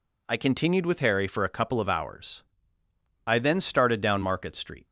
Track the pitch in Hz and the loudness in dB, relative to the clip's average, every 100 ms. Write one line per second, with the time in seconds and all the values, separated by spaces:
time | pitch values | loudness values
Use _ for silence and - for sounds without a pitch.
0 | _ _ - 113 139 127 160 185 170 170 | _ _ -6 0 0 2 2 2 0 0
1 | 127 98 98 - 95 - - 123 98 85 | 2 2 0 -2 -4 -2 -2 0 0 -2
2 | 65 - - - _ _ _ _ _ _ | -4 -12 -16 -16 _ _ _ _ _ _
3 | _ _ - 117 131 180 - - 123 113 | _ _ 0 2 4 2 2 2 2 2
4 | 104 98 95 92 85 - - 73 _ | 0 0 0 -4 -6 -10 -10 -14 _